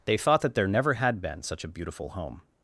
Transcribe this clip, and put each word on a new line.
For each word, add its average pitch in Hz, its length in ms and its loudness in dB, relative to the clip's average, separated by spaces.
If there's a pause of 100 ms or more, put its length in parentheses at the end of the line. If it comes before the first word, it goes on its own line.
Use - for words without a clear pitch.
They 110 120 2
thought 151 240 4
that 131 140 0
there 101 120 4
never 123 280 2
had 117 260 0
been 78 220 -6
such - 220 -8
a 82 40 -10
beautiful 82 420 -8
home. 80 320 -8 (220)